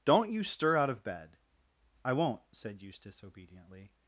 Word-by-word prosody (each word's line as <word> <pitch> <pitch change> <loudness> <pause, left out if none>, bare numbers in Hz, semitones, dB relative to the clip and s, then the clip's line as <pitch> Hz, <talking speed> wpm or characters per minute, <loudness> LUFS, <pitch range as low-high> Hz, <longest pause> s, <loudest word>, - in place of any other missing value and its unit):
Don't 225 0 +6
you 220 -2 -2
stir 160 -5 +2
out 145 -3 +4
of 130 - -6
bed!" 80 -2 -10 0.7
"I 130 - +2
won't," 165 +5 0
said 100 -3 -11
Eustace 100 0 -17
obediently. 95 0 -21
100 Hz, 160 wpm, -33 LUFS, 95-155 Hz, 0.7 s, Don't